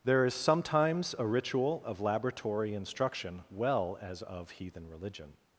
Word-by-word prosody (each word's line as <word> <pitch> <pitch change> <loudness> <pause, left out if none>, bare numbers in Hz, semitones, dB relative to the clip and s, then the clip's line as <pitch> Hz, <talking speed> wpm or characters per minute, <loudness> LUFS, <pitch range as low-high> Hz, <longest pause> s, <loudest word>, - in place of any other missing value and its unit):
There 130 0 +6
is 125 - +2
sometimes 155 +4 +3
a 120 - 0
ritual 130 +6 +1
of 105 -4 -7
laboratory 110 0 -1
instruction 100 -2 -4
well 100 -3 0
as 90 -1 -10
of 90 -2 -11
heathen 90 -3 -13
religion. 80 -2 -12
110 Hz, 140 wpm, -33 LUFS, 95-130 Hz, -, There